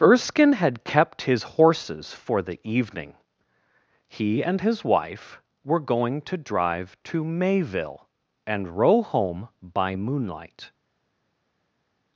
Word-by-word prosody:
Erskine 285 +4 +7
had 135 - 0
kept 150 +3 +2
his 125 -4 +1
horses 160 - +2
for - - -2
the - - -10
evening; 110 -10 -3 0.9
he 110 +1 -2
and 185 +3 -1
his 220 +2 0
wife - - -2 0.2
were 160 +1 0
going 120 +3 -1
to 185 +6 -6
drive 90 - -3
to 165 -2 -2
Mayville 180 +1 -2 0.4
and 100 -5 -4
row 230 - +6
home 95 - -3
by 95 +1 -3
moonlight. 105 - -6
125 Hz, 115 wpm, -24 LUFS, -, 0.9 s, Erskine